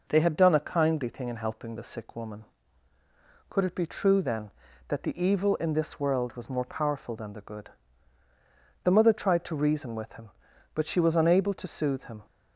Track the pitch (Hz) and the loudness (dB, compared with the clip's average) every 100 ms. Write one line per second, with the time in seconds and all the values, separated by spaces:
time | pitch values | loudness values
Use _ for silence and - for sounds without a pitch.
0 | _ 156 170 156 185 151 - 175 160 160 | _ 2 2 6 6 6 0 2 2 2
1 | 123 - 123 113 110 - 117 110 - - | -4 -6 -6 -4 -4 -6 -10 -8 -8 -8
2 | - 117 110 107 110 _ _ _ _ _ | -8 -10 -10 -10 -16 _ _ _ _ _
3 | _ _ _ _ _ - 180 - 170 - | _ _ _ _ _ -2 0 -2 -4 0
4 | 196 196 143 113 107 _ - - - 147 | 2 4 2 -4 -6 _ -20 -20 -6 -4
5 | - 165 180 196 202 - 160 151 151 - | -2 0 0 2 0 0 0 0 -2 -4
6 | 143 131 123 - 117 127 123 - 151 143 | -2 0 -2 -6 -6 -4 -4 -2 -2 -2
7 | - 113 107 104 - 104 - - _ _ | -6 -8 -8 -10 -12 -12 -14 -20 _ _
8 | _ _ _ _ _ _ _ _ - 196 | _ _ _ _ _ _ _ _ 2 6
9 | 220 214 196 175 - 151 147 151 127 113 | 4 2 0 0 -2 -2 0 0 -4 -8
10 | 107 - 110 _ _ _ _ - 156 180 | -8 -12 -18 _ _ _ _ -4 0 2
11 | 165 165 160 180 196 196 - - 147 135 | 2 4 4 4 2 -4 -8 -2 -2 -2
12 | - 110 - _ _ | -6 -14 -16 _ _